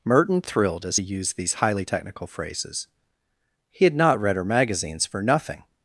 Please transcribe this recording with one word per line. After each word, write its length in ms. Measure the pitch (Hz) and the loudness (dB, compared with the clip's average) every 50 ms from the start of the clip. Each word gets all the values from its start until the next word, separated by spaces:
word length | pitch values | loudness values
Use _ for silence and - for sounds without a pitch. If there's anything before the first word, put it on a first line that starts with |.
| _ | _
Merton 380 | 110 123 139 170 190 185 180 | 4 4 4 4 4 0 -2
thrilled 440 | - - - 117 104 95 82 87 95 | -2 -2 0 0 2 2 0 -4 -6
as 140 | 90 87 | -2 -2
he 60 | 107 | -2
used 340 | 95 95 98 95 92 - - | -2 -2 -6 -6 -6 -6 -6
these 180 | - 92 87 - | -4 -4 -4 -2
highly 320 | - 113 110 104 98 92 | 0 0 0 0 -2 -4
technical 440 | - 98 90 - - - - 87 | -4 -4 -6 -6 -10 -12 -12 -14
phrases. 600 | - - - 82 78 78 - - - - - - _ _ _ _ _ _ _ _ _ _ _ _ _ _ _ _ _ | -12 -10 -10 -10 -8 -8 -10 -10 -8 -10 -12 -12 _ _ _ _ _ _ _ _ _ _ _ _ _ _ _ _ _
He 140 | _ - 190 | _ 4 4
had 100 | 175 147 | 4 6
not 260 | 147 165 160 135 101 | 4 4 4 4 4
read 180 | 104 101 95 | 2 2 2
her 60 | 92 87 | 2 0
magazines 640 | 98 113 123 135 113 98 85 - 78 80 80 - | 2 2 2 2 2 0 -4 -4 -6 -4 -6 -6
for 160 | - - 98 | -4 -4 -2
nothing. 420 | 101 117 139 156 - - - - - _ _ _ | 2 2 2 2 0 -6 -14 -14 -18 _ _ _